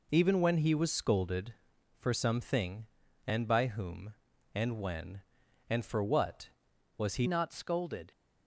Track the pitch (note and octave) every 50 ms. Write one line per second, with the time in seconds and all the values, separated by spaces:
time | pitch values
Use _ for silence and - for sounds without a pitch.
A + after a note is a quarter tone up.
0 | _ _ D3+ E3 F3 F3+ G3 F#3 E3+ E3+ F3 E3 D3+ D#3+ D#3 D3+ E3 D#3+ - -
1 | - - G#2+ F#2+ F#2 E2+ F#2 F#2 G2 A#2+ - _ _ _ _ _ _ _ _ _
2 | - B2+ A#2 - - A#2 A2+ A#2+ - - - A#2+ F#2+ F2 F#2 G#2+ A2 _ _ _
3 | _ _ _ _ _ - G#2+ A2+ A#2 G#2+ A#2 A2+ B2+ B2 G2+ A2+ G2 F2 E2+ F2
4 | F#2 G#2+ G#2 _ _ _ _ _ _ _ _ G2+ A2+ B2 A#2 A2 G2 F#2 E2+ D#2+
5 | D#2+ E2+ F#2+ G2+ - _ _ _ _ _ _ _ _ _ A2+ A#2 A2 - - G#2+
6 | G2+ G#2 C#3 D3+ G2+ F2 - _ - - _ _ _ _ _ _ _ _ _ -
7 | G#2+ G2+ - - B2 F3+ F3 E3+ E3+ - - - - - E3+ F3 F3+ D#3 A#2+ F#2
8 | F2 - _ _ _ _ _ _ _